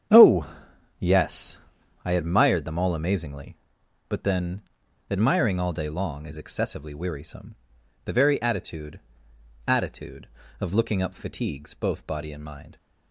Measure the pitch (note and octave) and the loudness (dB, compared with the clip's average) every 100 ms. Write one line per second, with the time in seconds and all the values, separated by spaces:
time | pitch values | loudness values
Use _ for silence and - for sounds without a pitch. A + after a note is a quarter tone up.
0 | _ A3 F#3+ F#2 - - - _ _ _ | _ 10 10 8 -2 -16 -20 _ _ _
1 | F2+ F#2 - - - - - _ _ _ | 4 4 4 0 -4 -8 -20 _ _ _
2 | F#2 F2+ D#2+ F#2+ C3+ F2+ D2+ D#2+ F2+ D#2+ | -2 -2 2 2 2 2 -2 -2 -2 0
3 | E2+ G2 D#2 C#2+ D2 - _ _ _ _ | -2 -2 -4 -12 -14 -18 _ _ _ _
4 | _ G2+ G2+ F#2 F2 F#2 _ _ _ _ | _ -4 0 0 -2 -6 _ _ _ _
5 | _ F#2+ A#2 F3 B2 F2+ F2+ D#2+ D2+ D#2+ | _ 0 2 2 0 0 -2 -2 -4 -4
6 | F#2 D2 D2+ D#2 - - A2+ D#2+ D2+ D2 | -4 -6 -10 -12 -8 -6 -4 -6 -10 -6
7 | F2+ D2 D2+ - - - _ - _ _ | -6 -6 -10 -14 -16 -18 _ -20 _ _
8 | - F#2 C#3+ C#3+ A#2+ G#2 - D#2+ D2+ E2+ | -4 2 2 2 0 -2 -6 -10 -10 -14
9 | _ - - - - - - B2+ F2+ - | _ -20 -20 -20 -20 -10 -2 -2 -2 -8
10 | - - - - - - F2+ G2+ A2+ G2 | -12 -12 -18 -20 -20 -8 -2 0 0 -2
11 | F#2 - G2 - A#2 C#2+ D2+ - G2+ D#2 | -2 -6 -10 -6 -6 -6 -12 -6 -4 -4
12 | - D2+ D#2 D2 D2+ C#2+ D2 - _ _ | -6 -8 -6 -10 -12 -14 -16 -20 _ _
13 | _ | _